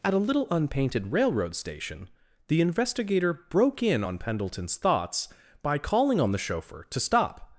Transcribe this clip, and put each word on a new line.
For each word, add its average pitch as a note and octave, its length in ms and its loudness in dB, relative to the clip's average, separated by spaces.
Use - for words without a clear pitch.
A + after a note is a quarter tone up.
At G3 120 2
a G3+ 100 4
little C#4 240 2
unpainted C3+ 640 0
railroad C3 440 2
station, D#2+ 540 -10
the D#3+ 140 2
investigator F#3 720 0
broke B3 500 2
in D#3 200 2
on F2+ 160 -4
Pendleton's G2 600 -4
thoughts A2 500 0
by D3 160 -2
calling A#3 440 2
on G2+ 100 2
the G2 60 0
chauffeur D#2+ 520 -6
to B2+ 100 -4
stop. - 460 0